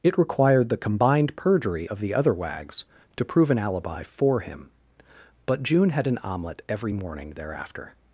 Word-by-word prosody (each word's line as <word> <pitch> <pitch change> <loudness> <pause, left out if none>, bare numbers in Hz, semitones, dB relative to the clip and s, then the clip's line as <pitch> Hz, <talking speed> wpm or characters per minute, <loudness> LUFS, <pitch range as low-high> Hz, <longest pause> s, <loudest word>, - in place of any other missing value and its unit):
It 180 +3 +3
required 135 -7 +4
the 115 - 0
combined 130 +8 +2
perjury 100 - 0
of 105 -1 -8
the 105 -1 -3
other - - +4
Wags - - -5 0.3
to - - -1
prove 165 -3 +3
an 130 - +4
alibi 90 -6 -5
for 135 -3 +1
him, - - -14 0.8
but 130 +1 -1
June 170 +8 +4
had 145 -4 -1
an 125 -3 0
omelet 85 -4 -8
every 105 0 -4
morning 80 -7 -8
thereafter. 80 0 -12
115 Hz, 170 wpm, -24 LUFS, 90-140 Hz, 0.8 s, required